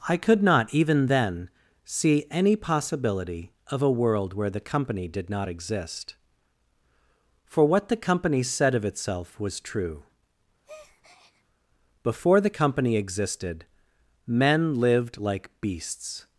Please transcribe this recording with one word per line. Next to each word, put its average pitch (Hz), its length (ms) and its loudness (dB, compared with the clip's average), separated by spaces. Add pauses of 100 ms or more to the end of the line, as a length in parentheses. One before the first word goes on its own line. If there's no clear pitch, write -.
I 175 80 2
could 214 240 4
not, 156 320 4
even 147 340 4
then, 101 440 0 (340)
see 151 480 0
any 190 240 2
possibility 107 960 -4 (160)
of 135 140 -4
a 139 100 4
world 107 420 0
where 101 160 -2
the 104 120 -6
Company 113 480 -4
did 90 200 -8
not 101 200 -4
exist. 87 680 -8 (1300)
For 151 180 4
what 190 220 2
the 233 80 0
Company 175 480 0
said 131 320 2
of 107 100 0
itself - 540 -6
was 101 200 -6
true: 82 440 -6 (2000)
Before 175 360 4
the 202 100 0
Company 131 460 0
existed, 95 680 -4 (600)
men 143 540 2
lived 120 400 2
like 101 320 -4 (100)
beasts. - 680 -8 (120)